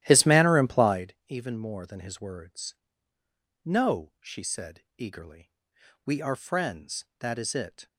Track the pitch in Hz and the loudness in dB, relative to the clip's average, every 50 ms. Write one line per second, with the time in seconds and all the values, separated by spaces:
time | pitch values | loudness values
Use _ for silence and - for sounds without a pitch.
0 | _ - 147 - - 156 151 156 165 170 165 151 131 123 - - 117 104 98 92 | _ 8 6 8 8 6 6 6 6 6 6 4 4 4 4 4 4 4 4 0
1 | 90 92 _ _ _ _ 139 123 120 131 120 110 110 110 107 95 87 - 101 95 | -6 -12 _ _ _ _ -12 -10 -8 -8 -8 -8 -8 -8 -8 -10 -12 -12 -14 -14
2 | 90 98 98 - 107 98 92 87 82 87 _ - - - _ _ _ _ _ _ | -14 -14 -14 -12 -12 -12 -12 -12 -14 -16 _ -14 -14 -14 _ _ _ _ _ _
3 | _ _ _ _ _ _ _ _ _ _ _ _ _ 165 180 233 262 233 135 87 | _ _ _ _ _ _ _ _ _ _ _ _ _ -2 0 2 2 2 0 -2
4 | 78 _ _ _ _ - - - 92 - - - 90 78 80 - _ _ _ _ | -6 _ _ _ _ -14 -14 -10 -8 -8 -8 -8 -10 -14 -16 -20 _ _ _ _
5 | 123 101 - 85 82 80 76 82 82 _ _ _ _ _ _ _ _ - _ _ | -12 -10 -10 -14 -18 -18 -20 -20 -20 _ _ _ _ _ _ _ _ -20 _ _
6 | _ - 147 139 156 139 131 - - - 175 180 180 131 90 78 73 69 - - | _ -6 -4 -4 -2 -6 -6 -6 -6 -4 -4 -2 -2 -4 -6 -10 -12 -12 -12 -12
7 | - _ _ _ - 120 117 117 113 - - 139 107 85 _ - - _ _ | -12 _ _ _ -6 -6 -4 -4 -6 -4 -4 -6 -6 -6 _ -20 -20 _ _